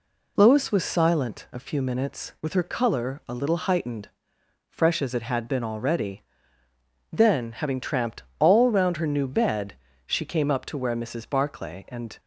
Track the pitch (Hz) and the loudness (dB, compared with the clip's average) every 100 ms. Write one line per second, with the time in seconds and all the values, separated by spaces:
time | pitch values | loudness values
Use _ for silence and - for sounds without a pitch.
0 | _ _ _ - 214 285 - 202 - 180 | _ _ _ 6 8 6 4 -2 0 2
1 | 165 165 123 - - 135 - 147 131 123 | 2 2 0 -6 -12 -12 -4 -2 -2 -2
2 | 139 - - _ 160 185 - - 240 135 | -4 -6 -16 _ -2 -2 -2 0 0 2
3 | 123 139 - 123 143 165 - 180 123 113 | -2 -6 -10 -4 0 0 2 0 0 -8
4 | - _ _ _ _ _ _ - 165 170 | -10 _ _ _ _ _ _ 0 2 2
5 | 131 120 113 120 117 131 117 110 123 165 | -2 -2 -2 -4 -2 -2 -2 -2 -2 -2
6 | 104 98 _ _ _ _ _ _ _ _ | -4 -8 _ _ _ _ _ _ _ _
7 | _ 160 220 143 117 110 143 131 - 135 | _ 2 4 4 -2 -6 -4 -2 -2 -2
8 | 117 - - _ 156 214 247 208 185 170 | -2 -6 -20 _ 4 6 4 2 0 0
9 | 156 147 135 151 214 107 101 - _ _ | -2 0 0 0 0 -2 -4 -10 _ _
10 | - - 151 165 147 135 - 143 127 117 | -8 -6 -2 -2 0 0 -4 -4 -2 -2
11 | 117 117 - 135 147 - 78 87 - 123 | -4 -8 -2 -2 -2 -4 -10 -10 -10 -10
12 | 117 - | -10 -12